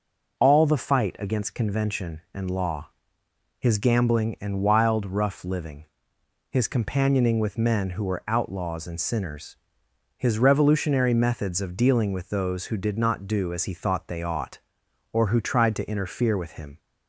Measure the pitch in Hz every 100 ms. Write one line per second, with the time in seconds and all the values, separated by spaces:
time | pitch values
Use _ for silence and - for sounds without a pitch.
0 | _ _ _ _ 135 147 156 147 - 135
1 | 101 - 98 107 101 - 110 104 107 -
2 | 87 80 _ 98 92 92 90 76 - _
3 | _ _ _ _ _ _ 123 104 120 120
4 | 120 117 110 - 104 98 98 107 113 110
5 | 98 98 104 - 90 92 80 73 78 _
6 | _ _ _ _ _ 131 - 123 107 139
7 | 135 135 120 113 107 - 113 110 95 87
8 | 98 92 - 113 - 95 87 82 87 82
9 | - 113 90 76 - - _ _ _ _
10 | _ _ 127 110 131 139 147 151 156 139
11 | 123 117 120 120 98 90 95 90 123 123
12 | 104 95 90 101 92 92 - 107 104 104
13 | 113 - 95 104 90 87 - 87 101 92
14 | - 85 85 80 67 - _ _ _ _
15 | _ 113 110 117 - 127 113 107 - 104
16 | 92 - 120 101 82 - 73 71 _ _